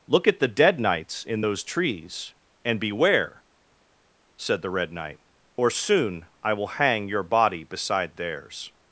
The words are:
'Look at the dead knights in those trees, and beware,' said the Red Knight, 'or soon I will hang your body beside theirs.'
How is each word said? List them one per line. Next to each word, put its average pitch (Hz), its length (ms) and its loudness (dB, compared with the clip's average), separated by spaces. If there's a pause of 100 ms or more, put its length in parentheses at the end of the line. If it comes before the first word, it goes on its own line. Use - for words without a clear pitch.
'Look 135 200 4
at - 120 2
the 135 80 2
dead 151 320 4
knights 92 440 -2
in 110 180 -4
those 104 240 -2
trees, 104 720 -6 (300)
and 117 160 0
beware,' 110 640 0 (920)
said 101 240 -2
the 95 100 -4
Red 87 220 -2
Knight, 78 260 -10 (380)
'or 123 120 4
soon 107 580 0 (140)
I 107 120 0
will 104 260 -4
hang 113 300 2
your 101 140 -2
body 92 420 2
beside 92 500 -4
theirs.' 80 560 -10 (200)